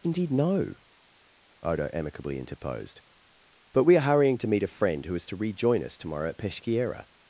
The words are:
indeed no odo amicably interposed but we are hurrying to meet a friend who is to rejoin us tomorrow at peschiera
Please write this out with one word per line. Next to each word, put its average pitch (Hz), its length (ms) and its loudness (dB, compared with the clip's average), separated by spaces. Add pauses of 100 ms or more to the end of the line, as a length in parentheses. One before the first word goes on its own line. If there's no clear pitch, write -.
indeed 170 280 0
no 143 460 0 (840)
odo 78 280 -2
amicably 73 460 -6
interposed 64 640 -10 (720)
but 131 100 4
we 170 140 8
are 139 80 2
hurrying 143 320 4
to 117 100 -2
meet 107 140 4
a 98 60 0
friend 78 400 0
who 90 80 -2
is 87 100 -4
to - 100 -8
rejoin 107 480 0
us - 140 -8
tomorrow 78 320 -4
at - 80 -8
peschiera 113 720 -4 (220)